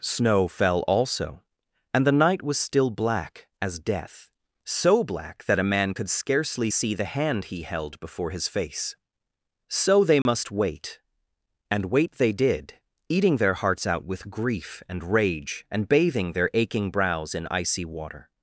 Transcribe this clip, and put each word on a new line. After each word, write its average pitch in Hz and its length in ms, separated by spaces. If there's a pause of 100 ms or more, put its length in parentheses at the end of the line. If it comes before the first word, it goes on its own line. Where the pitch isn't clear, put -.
Snow 107 440
fell 90 400
also, 95 560 (500)
and 131 140
the 143 120
night 170 220
was 143 160
still 135 320
black 107 580 (140)
as 90 160
death, - 540 (340)
so 202 380
black 80 400
that 101 160
a 98 120
man 98 220
could 95 180
scarcely 131 640
see 107 240
the 98 140
hand 135 400
he 90 160
held 78 360
before 85 300
his 85 180
face. - 520 (720)
So 202 340
they 160 160
must 120 320
wait, 98 480 (720)
and 104 160
wait 139 260
they 117 200
did, 101 420 (340)
eating 180 280
their 101 180
hearts 92 320
out 85 180
with 92 260
grief 110 580
and 90 240
rage, 92 580
and 107 180
bathing 139 440
their 90 220
aching 110 360
brows 87 420
in 82 160
icy 90 360
water. 78 460 (120)